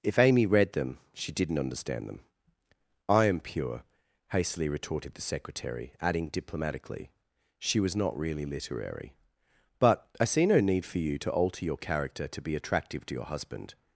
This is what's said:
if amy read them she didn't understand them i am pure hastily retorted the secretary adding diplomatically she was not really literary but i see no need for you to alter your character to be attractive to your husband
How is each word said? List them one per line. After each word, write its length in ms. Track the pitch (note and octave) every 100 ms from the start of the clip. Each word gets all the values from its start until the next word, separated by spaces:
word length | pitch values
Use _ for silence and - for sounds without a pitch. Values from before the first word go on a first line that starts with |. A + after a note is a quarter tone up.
if 140 | G2+ B2+
amy 280 | B2+ B2+
read 280 | G#2+ G#2 G2
them 240 | - C2 C2 _
she 180 | - -
didn't 280 | D#2 E2+ D2+
understand 500 | C2+ B1+ - A#1+ G#1
them 120 | G#1 _ _ _ _ _ _ _ _ -
i 180 | G#2+
am 140 | G#2+ E2+
pure 440 | - E2 C2 A#1+ - _ _ _ _
hastily 360 | G2 F2 - D#2
retorted 460 | D2 - D#2 C#2+
the 80 | -
secretary 720 | - D2 - - B1 A#1+ B1+ _
adding 280 | E2+ E2+ D#2+
diplomatically 840 | - - D#2+ D#2 - - - - _ _ _ _ _
she 200 | - A2
was 160 | F#2+
not 220 | G2+ G2 B1+
really 280 | D#2+ D2+
literary 720 | D2 C#2 - A#1+ G1+ G1+ - _ _ _ _ _ _ _
but 300 | A#2+ G#2 _ -
i 60 |
see 220 | A2+ D#3 F3+
no 120 | F3+
need 260 | G2 F#2
for 120 | - F2+
you 220 | D#2 C#2+
to 120 | -
alter 340 | - F#2 -
your 120 | F2 C#2+
character 500 | - D#2 C#2 - C#2+
to 140 | -
be 140 | D#2
attractive 500 | D2+ - F2 - D2
to 100 | -
your 100 | B1+
husband 500 | A#1 D2 - G1+ G1+ - _